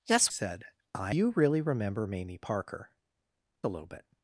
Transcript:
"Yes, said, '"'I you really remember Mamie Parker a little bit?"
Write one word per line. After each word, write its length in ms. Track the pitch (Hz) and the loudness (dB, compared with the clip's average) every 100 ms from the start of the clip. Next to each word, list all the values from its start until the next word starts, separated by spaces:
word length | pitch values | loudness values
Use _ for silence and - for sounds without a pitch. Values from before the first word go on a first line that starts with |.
"Yes, 260 | - 233 - | 4 4 4
said, 380 | - 95 87 - _ _ | 0 -6 -6 -14 _ _
'"'I 200 | - 95 | -6 0
you 220 | 147 226 | 2 2
really 300 | 220 147 156 | 4 4 4
remember 440 | 156 123 104 98 104 | 0 0 0 -2 -2
Mamie 320 | 95 90 90 | -4 -6 -10
Parker 540 | - 104 - - - _ _ _ _ _ _ _ | -4 -4 -4 -10 -12 _ _ _ _ _ _ _
a 40 | - | -6
little 180 | 87 85 | -6 -10
bit?" 180 | - _ _ | -16 _ _